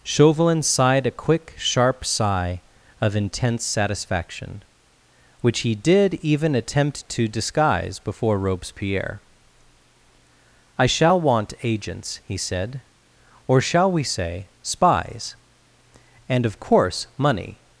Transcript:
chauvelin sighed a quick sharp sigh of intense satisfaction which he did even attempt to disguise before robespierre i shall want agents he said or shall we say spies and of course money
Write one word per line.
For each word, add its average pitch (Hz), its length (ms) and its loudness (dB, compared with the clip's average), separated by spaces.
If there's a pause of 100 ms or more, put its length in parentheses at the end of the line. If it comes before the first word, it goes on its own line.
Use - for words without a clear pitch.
chauvelin 160 600 4
sighed 131 420 2
a 120 60 2
quick - 460 -2
sharp - 460 0
sigh 90 580 -2 (380)
of 107 160 0
intense 113 480 -2
satisfaction 101 1000 -4 (800)
which 120 200 0
he 113 140 -2
did 180 460 2
even 151 340 0
attempt 143 540 -2
to 117 180 -2
disguise 107 720 -2
before 107 400 -2
robespierre 95 840 -4 (1600)
i 127 100 4
shall 170 320 4
want 120 340 2 (100)
agents 104 600 -4
he 98 140 -8
said 104 440 -6 (680)
or 131 140 6
shall 180 300 2
we 165 120 0
say 90 460 -6 (120)
spies - 760 -2 (920)
and 123 180 0
of 107 140 -4
course 135 480 2 (100)
money 101 440 -2 (200)